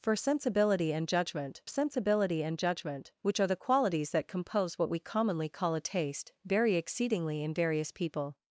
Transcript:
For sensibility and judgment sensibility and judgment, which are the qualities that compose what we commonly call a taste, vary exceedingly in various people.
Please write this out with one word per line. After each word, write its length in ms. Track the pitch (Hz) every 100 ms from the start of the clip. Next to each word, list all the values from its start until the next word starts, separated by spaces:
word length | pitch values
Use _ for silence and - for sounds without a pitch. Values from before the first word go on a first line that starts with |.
For 140 | -
sensibility 760 | 220 - 294 247 202 208 190 160
and 160 | 156 165
judgment 540 | 180 175 156 139 - -
sensibility 760 | - 294 247 208 214 190 165
and 160 | 156 165
judgment, 540 | 175 175 156 139 - _
which 180 | 196 202
are 60 | 190
the 100 | 185
qualities 540 | - 262 233 165 151
that 180 | 165 -
compose 500 | 185 175 214 180 -
what 100 | 160
we 120 | 165
commonly 480 | - 214 226 165 156
call 260 | - 175
a 60 | 160
taste, 520 | - 185 147 143 - _
vary 320 | 180 196 233 175
exceedingly 680 | - - 240 196 160 151
in 100 | 151
various 380 | 160 165 156 151
people. 460 | - 165 156 143 - _